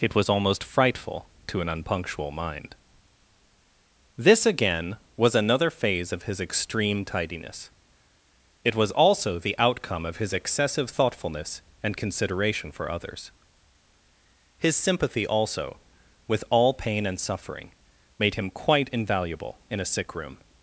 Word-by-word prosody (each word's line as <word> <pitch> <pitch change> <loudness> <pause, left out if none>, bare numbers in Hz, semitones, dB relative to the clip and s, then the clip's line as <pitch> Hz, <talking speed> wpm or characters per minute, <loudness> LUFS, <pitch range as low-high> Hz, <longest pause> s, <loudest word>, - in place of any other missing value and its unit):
It 115 - +1
was 105 -2 +3
almost 100 -1 +2
frightful 130 -2 0 0.2
to - - -3
an 85 - -3
unpunctual 80 -2 -4
mind! 80 -1 -8 1.4
This 225 +5 +8
again 100 - +1 0.2
was 120 +1 +4
another 125 +10 +4
phase 95 - -1
of - - -6
his - - -5
extreme 105 -3 0
tidiness; 85 -2 -7 1.0
it 120 -1 +3
was 110 -2 +3
also 190 - +4
the 100 +4 -2
outcome 115 -8 +1
of 85 0 -8
his 105 -3 -4
excessive 140 +7 0
thoughtfulness 115 - -2 0.2
and - - -2
consideration 100 +2 -2
for - - -7
others. - - -9 1.2
His 165 -3 +3
sympathy, 145 - +1
also, 110 0 -2 0.5
with 110 -1 0
all 120 +3 +6
pain 105 -5 -3
and 95 -2 -4
suffering - - -6 0.5
made 105 -1 +2
him 95 -5 -4
quite 145 +1 +3
invaluable 95 -8 -3
in - - -4
a - - -4
sick - - -3
room. - - -9
105 Hz, 135 wpm, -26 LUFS, 90-125 Hz, 1.4 s, This